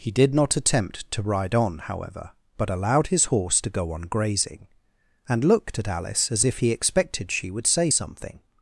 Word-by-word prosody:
He 115 - -6
did 135 +5 +4
not 145 0 +3
attempt 145 - 0
to - - -3
ride 100 -1 -3
on, 115 -8 +1
however, - - -11 0.3
but - - -3
allowed 125 - 0
his 180 - +6
horse 100 -9 +2
to - - -8
go 85 -4 -4
on 80 +1 -10
grazing, 105 +2 -2 0.6
and 120 +1 -1
looked 215 - +2
at 110 -2 -5
Alice 90 +4 -1
as 110 -2 +4
if 130 -2 0
he 120 -2 +2
expected 140 - 0
she 90 - -3
would 115 +4 -6
say 170 -2 +4
something. 145 - -1
115 Hz, 195 wpm, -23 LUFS, 95-140 Hz, 0.6 s, his